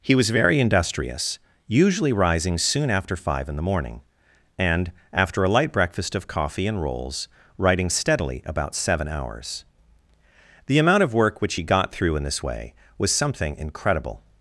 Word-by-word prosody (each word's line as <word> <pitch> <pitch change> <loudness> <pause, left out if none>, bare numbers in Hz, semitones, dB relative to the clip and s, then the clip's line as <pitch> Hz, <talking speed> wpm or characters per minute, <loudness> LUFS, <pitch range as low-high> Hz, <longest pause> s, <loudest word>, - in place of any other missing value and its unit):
He 135 - +5
was 125 -4 +4
very 140 +4 +5
industrious, 90 - 0 0.3
usually 170 - +4
rising 90 -4 +1
soon 140 - +2
after 95 -3 -1
five 80 -7 -4
in 75 - -8
the 75 - -6
morning, 85 -10 -3 0.6
and, 90 -1 0 0.2
after 95 0 +1
a 95 - +3
light 100 - +3
breakfast - - -1
of - - -5
coffee 75 +6 -3
and 105 -2 -3
rolls, 65 -2 -5 0.3
writing 90 -1 +2
steadily 85 - 0
about - - -5
seven 75 - 0
hours. 65 -5 -8 1.0
The 140 +3 +4
amount 180 +6 +6
of 125 - -1
work 110 -2 +2
which 105 - -1
he 90 - -3
got 95 +3 +2
through 85 -5 -1
in 75 - -3
this 70 - -3
way - - -8 0.2
was 100 - +2
something 115 - 0
incredible. 75 -1 -3
95 Hz, 165 wpm, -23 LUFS, 75-110 Hz, 1.0 s, amount